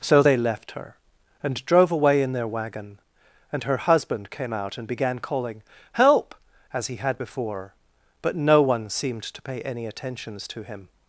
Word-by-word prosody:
So 145 Hz, -2 st, +7 dB
they 140 Hz, -3 st, +6 dB
left 115 Hz, -2 st, -2 dB
her -, -, -12 dB, 0.5 s
and 130 Hz, -3 st, -3 dB
drove 180 Hz, 0 st, +7 dB
away 145 Hz, -3 st, +5 dB
in 130 Hz, -1 st, -1 dB
their 120 Hz, -3 st, -3 dB
wagon. 110 Hz, -2 st, -8 dB, 0.5 s
And 145 Hz, -5 st, -4 dB
her 135 Hz, 0 st, 0 dB
husband 135 Hz, -, +1 dB
came 125 Hz, -5 st, -6 dB
out 100 Hz, 0 st, -5 dB
and 115 Hz, -2 st, -10 dB
began 125 Hz, 0 st, -2 dB
calling 120 Hz, -6 st, -5 dB, 0.3 s
"Help!" 275 Hz, +4 st, +5 dB, 0.4 s
as -, -, -2 dB
he 125 Hz, -3 st, -8 dB
had 135 Hz, -1 st, -2 dB
before; 110 Hz, -7 st, -7 dB, 0.5 s
but -, -, -1 dB
no 150 Hz, -2 st, +6 dB
one 120 Hz, -6 st, +1 dB
seemed 115 Hz, +1 st, -3 dB
to -, -, -9 dB
pay 130 Hz, -4 st, -8 dB
any 120 Hz, -4 st, -6 dB
attentions 110 Hz, -2 st, -9 dB
to 110 Hz, -, -10 dB
him. 100 Hz, -4 st, -14 dB
125 Hz, 180 wpm, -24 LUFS, 110-140 Hz, 0.5 s, So